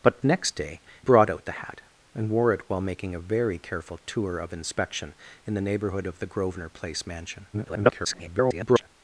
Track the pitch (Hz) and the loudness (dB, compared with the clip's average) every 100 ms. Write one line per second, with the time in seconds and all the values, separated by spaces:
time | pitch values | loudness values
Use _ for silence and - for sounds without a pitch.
0 | 123 - 135 180 - - 76 80 - - | 4 4 2 2 0 -4 -8 -10 -20 -6
1 | - 120 107 80 - - - - - _ | 6 8 8 2 -8 -10 -12 -14 -20 _
2 | _ 110 110 110 120 98 - 95 95 90 | _ -6 -2 2 4 2 -2 -4 -4 -6
3 | 95 87 87 110 117 87 - 87 - 87 | -8 -8 -4 -2 0 -4 -6 -8 -8 -12
4 | - - 98 87 85 85 80 - 92 - | -6 -4 -2 -4 -6 -8 -6 -4 -4 -6
5 | 76 - - - - 104 101 101 101 95 | -10 -14 -20 -14 -4 -2 0 0 -2 -4
6 | 92 - 95 104 92 90 82 - 87 78 | -6 -8 -8 -4 -4 -4 -12 -10 -8 -8
7 | - 85 85 - 95 107 - - 98 - | -8 -10 -12 -14 -8 -8 -6 2 2 2
8 | 87 - 85 90 127 127 117 120 - _ | -6 -6 -6 0 0 0 4 4 4 _